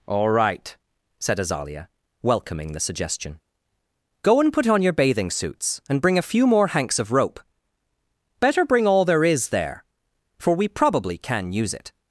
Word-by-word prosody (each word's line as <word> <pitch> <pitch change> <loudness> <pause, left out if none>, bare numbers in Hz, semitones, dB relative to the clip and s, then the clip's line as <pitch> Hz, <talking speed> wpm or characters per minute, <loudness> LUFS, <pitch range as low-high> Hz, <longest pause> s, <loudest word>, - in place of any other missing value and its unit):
"All 105 +1 0
right," 110 -1 0 0.4
said - - -1
Azalia, 75 +1 -6 0.3
welcoming 75 -1 -3
the 80 - -10
suggestion. 75 0 -5 0.8
"Go 225 +6 +5
and 305 0 +3
put 305 -4 +1
on 215 -3 +4
your 185 -1 +2
bathing 130 - +1
suits - - -3
and 140 0 0
bring 185 0 +3
a 175 - 0
few 240 +4 +3
more 210 -4 +5
hanks - - 0
of - - -5
rope. - - +1 1.0
Better 295 +9 +3
bring 245 -6 +3
all 195 -1 +4
there 165 -3 +3
is 160 -8 +2
there, - - -4 0.6
for 175 -1 +1
we 205 +4 0
probably 205 - 0
can 100 -3 -5
use 105 0 -2
it." - - -15
165 Hz, 170 wpm, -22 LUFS, -, 1.0 s, Go